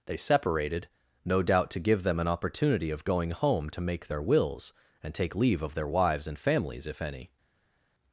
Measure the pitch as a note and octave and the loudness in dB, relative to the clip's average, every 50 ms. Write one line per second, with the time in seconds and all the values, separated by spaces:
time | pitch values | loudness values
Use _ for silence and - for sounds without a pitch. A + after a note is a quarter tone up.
0 | _ - E2+ E2+ - - C#3+ C#3 - F2+ E2 D#2 D2 D2 E2 E2+ E2 - _ _ | _ -6 -6 -4 2 4 2 4 4 2 0 0 0 -2 -2 -4 -6 -8 _ _
1 | _ _ _ _ _ F2+ F#2 F#2+ F2+ F2+ F#2+ F2+ - - - F#2+ E2 G#2 A2 G2 | _ _ _ _ _ 0 2 2 4 6 4 4 4 2 -4 -2 2 2 2 4
2 | F2 F#2+ E2+ E2 E2+ E2+ E2+ - - F2 - - D3 D3+ B2+ F2 E2 D#2 D2+ D2+ | 2 0 0 2 2 0 0 0 -2 -6 -2 0 0 2 2 2 0 -2 -4 -4
3 | - - F#2 F2 E2+ E2 E2 - - D3 B2 E2 D2+ D2+ - - F2 F2 F2 E2+ | -2 0 0 2 0 -2 -2 0 0 0 2 0 -2 -4 -6 -4 -4 -2 -4 -4
4 | - - D#2 D2 D2 F#2+ C#3+ D#3 F#2+ D2 C2+ B1+ - - - _ _ _ _ _ | -4 -6 -6 -4 0 2 2 2 2 0 -4 -8 -10 -12 -12 _ _ _ _ _
5 | - D#2+ - - F#2 D#2+ - F#2 B2 C3 F#2+ D2+ D#2 D2+ D2+ D#2+ D2+ C#2+ D#2 F#2 | -12 -10 -4 -4 -4 -2 0 2 2 2 2 2 -2 -4 -4 -4 -4 0 2 2
6 | F#2 E2+ D#2 D2 D#2 D#2+ D2+ - - C3+ D#3 D3+ F#2 C#2 A#1 B1 - D2+ D2 - | 4 4 2 0 -4 -8 -10 -2 0 0 2 2 0 -2 -6 -8 -8 -10 -8 -6
7 | E2 D2+ C#2 C2 - - _ _ _ _ _ _ _ _ _ _ _ _ _ _ | -8 -8 -8 -10 -14 -18 _ _ _ _ _ _ _ _ _ _ _ _ _ _
8 | _ _ | _ _